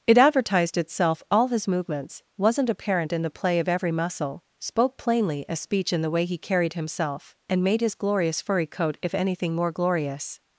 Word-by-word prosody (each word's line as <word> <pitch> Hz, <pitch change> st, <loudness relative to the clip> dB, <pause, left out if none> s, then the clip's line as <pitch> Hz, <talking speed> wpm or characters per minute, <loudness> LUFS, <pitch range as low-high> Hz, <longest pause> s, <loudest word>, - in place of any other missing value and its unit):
It 230 Hz, +1 st, +8 dB
advertised 235 Hz, -, +5 dB
itself 165 Hz, 0 st, +1 dB
all 225 Hz, +4 st, +5 dB
his 230 Hz, -5 st, -2 dB
movements, 170 Hz, -7 st, -3 dB
wasn't 230 Hz, +6 st, +3 dB
apparent 180 Hz, -7 st, -1 dB
in 165 Hz, -, -1 dB
the 165 Hz, -, -2 dB
play 175 Hz, +2 st, 0 dB
of 170 Hz, -, -1 dB
every 175 Hz, 0 st, 0 dB
muscle, 165 Hz, -2 st, -3 dB, 0.2 s
spoke 250 Hz, +3 st, 0 dB
plainly 215 Hz, -, 0 dB
as 165 Hz, -, -3 dB
speech 190 Hz, 0 st, -1 dB
in 170 Hz, -, +1 dB
the 160 Hz, -, -1 dB
way 170 Hz, +2 st, +1 dB
he 175 Hz, 0 st, -4 dB
carried 175 Hz, -1 st, 0 dB
himself, 155 Hz, -3 st, -4 dB
and 185 Hz, -1 st, +1 dB
made 210 Hz, +5 st, +2 dB
his 225 Hz, -3 st, +1 dB
glorious 190 Hz, -6 st, 0 dB
furry 190 Hz, -5 st, 0 dB
coat 155 Hz, -1 st, -3 dB
if 175 Hz, -, -4 dB
anything 180 Hz, -3 st, -1 dB
more 170 Hz, 0 st, 0 dB
glorious. 160 Hz, -5 st, -2 dB
175 Hz, 195 wpm, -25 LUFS, 165-200 Hz, 0.2 s, It